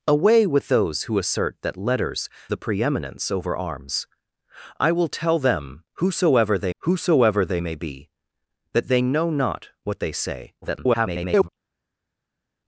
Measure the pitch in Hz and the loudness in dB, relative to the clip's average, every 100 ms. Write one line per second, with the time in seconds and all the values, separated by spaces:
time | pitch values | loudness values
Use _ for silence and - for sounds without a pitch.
0 | - 147 190 226 202 139 - 123 92 78 | 2 2 4 4 4 0 2 2 2 -2
1 | - 104 90 - 82 - 85 - 104 127 | -2 -2 -2 -2 -2 -2 -6 -4 -2 -2
2 | 78 69 - - - 104 - 98 127 123 | -2 -4 -10 -14 -8 -6 -2 -2 0 -2
3 | 69 - - 95 90 76 90 69 67 - | -6 -10 -4 -4 -2 -4 -4 -8 -8 -10
4 | - _ _ _ _ - - - 151 170 | -10 _ _ _ _ -20 -20 0 0 2
5 | 170 - 165 165 131 90 69 69 _ - | -2 -2 0 2 2 0 -4 -14 _ -2
6 | 190 - 170 127 104 98 92 - - 180 | -2 2 4 4 4 2 0 -2 -2 0
7 | - 147 117 101 90 90 87 80 82 67 | 2 4 4 2 0 -2 -2 -6 -8 -10
8 | 69 _ _ _ _ _ _ 120 87 127 | -18 _ _ _ _ _ _ -4 2 0
9 | 127 147 170 147 123 - - _ - 101 | 2 0 0 0 -2 -4 -14 _ -8 -4
10 | 82 - - 65 58 _ - 71 82 117 | -4 -4 -8 -8 -12 _ -8 -4 0 0
11 | 110 87 90 98 87 _ _ _ _ _ | -2 -4 0 0 0 _ _ _ _ _
12 | _ _ _ _ _ _ | _ _ _ _ _ _